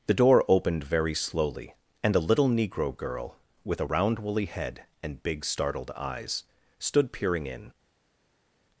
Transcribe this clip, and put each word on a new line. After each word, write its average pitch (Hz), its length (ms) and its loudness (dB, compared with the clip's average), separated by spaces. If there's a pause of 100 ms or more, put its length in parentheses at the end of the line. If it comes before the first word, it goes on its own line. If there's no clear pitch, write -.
The 110 60 2
door 127 340 8
opened 90 360 4
very 80 300 0
slowly 73 640 -4 (280)
and 104 120 2
a 95 40 6
little 117 300 4
negro 95 460 -2
girl, 62 420 -8 (260)
with 92 160 -2
a 78 60 0
round 92 360 2
woolly 104 260 -2
head 69 380 -8 (200)
and 76 200 -8
big 78 220 -4
startled 69 520 -4
eyes, - 480 -8 (340)
stood 139 340 0
peering 85 340 -2
in. 60 260 -12 (1080)